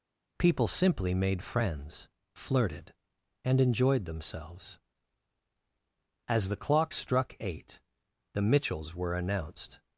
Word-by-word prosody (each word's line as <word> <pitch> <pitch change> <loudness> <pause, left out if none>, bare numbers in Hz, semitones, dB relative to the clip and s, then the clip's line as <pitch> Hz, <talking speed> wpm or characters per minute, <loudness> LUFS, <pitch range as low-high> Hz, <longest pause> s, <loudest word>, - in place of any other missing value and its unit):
People 175 -1 +4
simply 105 - +3
made 95 0 0
friends, 80 -11 -3 0.3
flirted, - - -1 0.5
and 130 +1 +3
enjoyed 130 -2 +4
themselves. 80 +1 -7 1.5
As 115 -5 +2
the 105 0 -4
clock 155 +2 +2
struck 130 0 +1
eight 95 -7 -8 0.5
the 100 - -1
Mitchells 100 - +1
were 90 -1 -3
announced. 90 -2 -4
100 Hz, 100 wpm, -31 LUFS, 85-130 Hz, 1.5 s, People